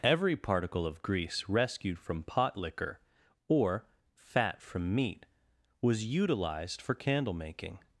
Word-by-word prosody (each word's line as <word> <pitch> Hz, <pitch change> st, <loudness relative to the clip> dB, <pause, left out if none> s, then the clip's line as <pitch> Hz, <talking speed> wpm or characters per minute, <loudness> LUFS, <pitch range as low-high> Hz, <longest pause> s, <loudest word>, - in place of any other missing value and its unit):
Every 165 Hz, +2 st, +6 dB
particle 90 Hz, -, 0 dB
of 80 Hz, +1 st, -8 dB
grease 90 Hz, -4 st, -1 dB
rescued 100 Hz, -5 st, +1 dB
from 80 Hz, -2 st, -5 dB
pot -, -, +1 dB
liquor, -, -, -5 dB, 0.5 s
or -, -, +4 dB, 0.3 s
fat -, -, +1 dB
from 90 Hz, +2 st, -3 dB
meat, 125 Hz, -8 st, 0 dB, 0.5 s
was 115 Hz, -2 st, +3 dB
utilized 90 Hz, -, 0 dB
for 130 Hz, -, -1 dB
candle 140 Hz, -6 st, +1 dB
making. 80 Hz, -1 st, -9 dB
95 Hz, 130 wpm, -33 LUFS, 85-130 Hz, 0.5 s, Every